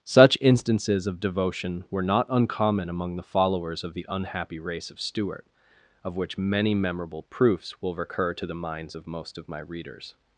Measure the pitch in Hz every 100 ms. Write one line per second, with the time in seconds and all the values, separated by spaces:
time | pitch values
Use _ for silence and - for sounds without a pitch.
0 | - 131 131 - 131 123 - 110 - 98
1 | 95 90 101 90 92 - 90 87 85 98
2 | 92 107 - 127 117 - 107 101 85 87
3 | 87 87 - 95 95 92 85 82 85 90
4 | - 95 95 95 85 82 85 85 - -
5 | - - 98 80 _ _ _ _ _ _
6 | 98 87 87 - 95 101 107 104 92 87
7 | 85 78 - - 123 90 - - 92 85
8 | 85 - 90 85 85 82 82 78 80 80
9 | 80 82 78 - 80 76 78 85 71 -
10 | - _ _